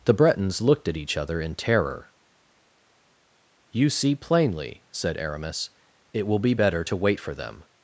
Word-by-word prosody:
The 120 - +7
Bretons 100 - +4
looked 150 +5 +4
at 80 - -2
each 75 -1 -3
other 85 +3 -3
in 80 0 -5
terror. - - 0 1.6
"You 135 +6 +3
see 140 0 +2
plainly," 145 - 0
said - - -3
Aramis, 80 0 -5 0.4
"it - - -2
will 105 +1 +1
be 125 +4 +2
better 100 -8 +2
to 95 - -3
wait 100 +1 +1
for - - -8
them." - - -11
100 Hz, 160 wpm, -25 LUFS, -, 1.6 s, The